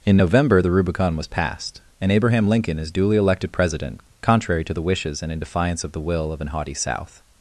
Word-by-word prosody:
In 100 -2 +6
November 95 - +6
the 90 -1 +1
Rubicon 90 -2 +1
was 75 - -6
passed, - - -5 0.2
and 95 +1 +1
Abraham 115 0 +3
Lincoln 105 -7 +1
is 80 0 -7
duly 100 +4 +2
elected 95 -2 +2
President 85 -4 -2 0.2
contrary 110 -8 +2
to - - -6
the 85 - -5
wishes 85 -4 -2
and 80 +1 -6
in 80 - -7
defiance 85 +2 -3
of - - -10
the 80 - -7
will 80 -1 -3
of 80 - -10
an 75 - -6
haughty 75 -3 -7
South. - - -5
90 Hz, 220 wpm, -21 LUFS, 80-100 Hz, 0.2 s, In